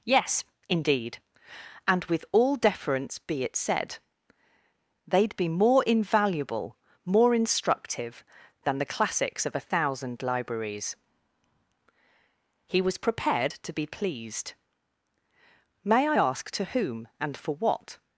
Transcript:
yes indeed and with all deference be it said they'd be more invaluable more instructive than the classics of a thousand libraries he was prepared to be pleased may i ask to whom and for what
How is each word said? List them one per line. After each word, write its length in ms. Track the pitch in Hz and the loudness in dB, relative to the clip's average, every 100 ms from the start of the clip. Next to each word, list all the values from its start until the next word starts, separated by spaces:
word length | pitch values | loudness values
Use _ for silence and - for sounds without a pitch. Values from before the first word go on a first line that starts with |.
yes 400 | - 254 - - - _ - | 4 2 2 -6 -6 _ -2
indeed 520 | 175 151 135 113 - _ _ - - - - - | 0 2 0 -2 -12 _ _ -20 -20 -18 -6 0
and 180 | 185 | 0
with 200 | - 165 - | 0 -4 2
all 240 | 208 254 | 4 4
deference 640 | 269 214 - - 131 139 - | 4 2 2 -2 -2 -4 -10
be 240 | - 147 | -6 -4
it 120 | 127 | -2
said 420 | - - 180 - - _ _ _ _ _ _ _ _ _ _ - | -4 -2 -2 -2 -10 _ _ _ _ _ _ _ _ _ _ 0
they'd 280 | 185 214 | 2 2
be 140 | - 170 | 0 -2
more 340 | 170 220 262 | 4 4 4
invaluable 920 | - 226 202 214 208 165 135 113 92 - _ _ | 4 2 4 2 2 -2 -4 -4 -6 -12 _ _
more 280 | 175 202 240 | 2 4 6
instructive 880 | 233 226 - - - - - 117 - _ - - _ | 4 2 0 0 -2 -2 -8 -8 -12 _ -20 -20 _
than 140 | 143 135 | -4 -2
the 80 | |
classics 640 | 139 - 208 - 131 - | -4 0 -2 0 -4 -2
of 100 | 147 | -4
a 40 | 139 | -4
thousand 640 | - 175 147 135 127 120 | -2 0 0 -2 -6 -4
libraries 760 | 127 123 120 113 110 104 - - _ _ _ _ _ _ _ _ _ _ _ _ _ _ _ _ _ | -2 -2 -2 -4 -4 -6 -8 -12 _ _ _ _ _ _ _ _ _ _ _ _ _ _ _ _ _
he 140 | 185 | 0
was 160 | 185 - | 0 0
prepared 540 | - 226 311 190 135 | -4 -2 -2 0 -2
to 240 | - - | -4 -8
be 140 | 156 151 | -6 -6
pleased 680 | - 196 127 113 - - - _ _ _ _ _ _ _ _ _ _ _ _ | -4 -6 -4 -10 -10 -12 -18 _ _ _ _ _ _ _ _ _ _ _ _
may 240 | 196 233 302 | 2 2 4
i 80 | |
ask 360 | 294 143 131 - | 2 2 -2 -8
to 120 | - 190 | -8 -2
whom 420 | 254 175 113 117 _ | -2 -2 -4 -10 _
and 160 | 147 135 | -6 -4
for 200 | - 147 | -6 0
what 420 | 220 - - - _ | 0 -2 -8 -20 _